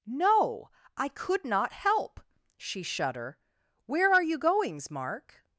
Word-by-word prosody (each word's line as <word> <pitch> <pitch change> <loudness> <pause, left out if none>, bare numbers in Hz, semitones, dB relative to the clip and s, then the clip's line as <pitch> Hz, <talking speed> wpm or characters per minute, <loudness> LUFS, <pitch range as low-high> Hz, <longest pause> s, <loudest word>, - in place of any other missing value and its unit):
"No; 420 - +2 0.3
I 265 - -1
could 370 +7 -3
not - - 0
help!" 415 +1 0 0.4
She 190 -3 -7
shudder. 125 -3 -4 0.5
"Where 375 +5 +3
are 370 -1 +7
you 325 -1 -1
goings, 320 - 0
Mark?" 130 -2 -9
320 Hz, 130 wpm, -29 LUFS, -, 0.5 s, are